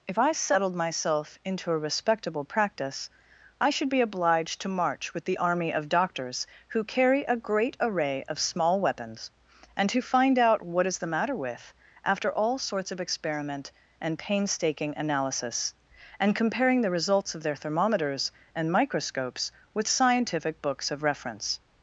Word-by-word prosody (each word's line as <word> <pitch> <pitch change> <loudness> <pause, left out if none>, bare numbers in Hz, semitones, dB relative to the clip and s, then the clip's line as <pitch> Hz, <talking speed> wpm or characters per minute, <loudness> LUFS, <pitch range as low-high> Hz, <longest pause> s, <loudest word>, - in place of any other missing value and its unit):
"If 190 - -6
I 255 +7 +5
settled 190 - +2
myself 165 -2 -1
into 185 -2 -4
a 165 - +2
respectable 160 +1 -1
practice 145 -6 -2 0.5
I - - +5
should 295 0 0
be 265 -2 +3
obliged 170 -7 +1
to 190 -2 -4
march 175 - -1
with 170 - -7
the 185 0 -1
army 175 -2 +1
of 150 -1 -2
doctors 145 -8 0 0.2
who 225 -1 -1
carry 260 +4 +3
a 240 - +2
great 230 +2 0
array 150 - 0
of 155 - -5
small 170 +2 +2
weapons, 115 - -3 0.5
and 195 0 +2
who 255 - +2
find 260 +1 +4
out 225 -3 +5
what 180 +2 +1
is 185 - -1
the 175 -2 -5
matter 160 - 0
with 125 - -7 0.3
after 195 +1 +1
all 230 +6 +1
sorts 195 -5 -3
of 185 - -7
experiment 145 -5 -4 0.3
and 160 0 -3
painstaking 165 -7 -1
analysis, 135 -5 -1 0.5
and 200 +1 +5
comparing 245 +4 +3
the 200 -5 +1
results 195 +3 +1
of 160 - -10
their 150 -3 -2
thermometers 155 - 0 0.2
and 165 0 -1
microscopes 160 - 0 0.2
with 215 +1 0
scientific 235 - +3
books 145 +1 -2
of 145 0 -7
reference. 125 -7 -2
175 Hz, 160 wpm, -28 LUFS, 150-215 Hz, 0.5 s, I